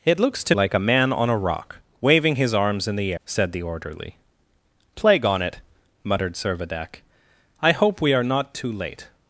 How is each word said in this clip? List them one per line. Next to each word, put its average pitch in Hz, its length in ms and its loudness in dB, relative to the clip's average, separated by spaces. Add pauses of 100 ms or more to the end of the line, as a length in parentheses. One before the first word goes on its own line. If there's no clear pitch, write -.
"It 170 160 2
looks 247 260 0
to - 100 2
like 98 240 4
a 101 60 2
man 127 320 2
on 117 180 0
a 117 80 0
rock, 90 400 -4 (220)
waving 151 360 4
his 127 160 0
arms 101 360 0
in 104 80 -2
the," 98 180 -2 (100)
said 95 260 -2
the 87 100 -6
orderly. 82 560 -10 (800)
"Plague 190 300 4
on 98 160 2
it!" 90 180 -4 (440)
muttered 98 320 -2
Servadac; 82 680 -6 (600)
"I 165 120 4
hope 208 280 0
we 147 120 2
are 127 100 2
not 131 300 -2
too - 180 -8
late." 95 360 -10 (220)